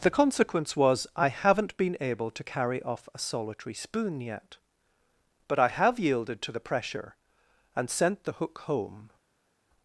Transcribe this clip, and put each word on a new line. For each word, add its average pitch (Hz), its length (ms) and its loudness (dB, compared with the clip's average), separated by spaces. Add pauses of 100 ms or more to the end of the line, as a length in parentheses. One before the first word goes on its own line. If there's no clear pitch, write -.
The 180 100 4
consequence 220 680 2
was 131 300 4 (100)
I 139 100 2
haven't 196 480 2
been 180 240 0
able 117 320 -2
to - 120 -12
carry 127 420 -2
off - 320 -6
a - 20 -14
solitary 110 560 -6
spoon 202 460 -4
yet. 113 360 -10 (920)
But 139 100 0
I 123 100 6
have 233 300 2
yielded 123 440 0
to - 100 -8
the 113 80 -6
pressure, - 560 -6 (600)
and 127 140 -2
sent 185 340 0
the 151 100 -6
hook - 320 -8
home. 107 440 -6 (760)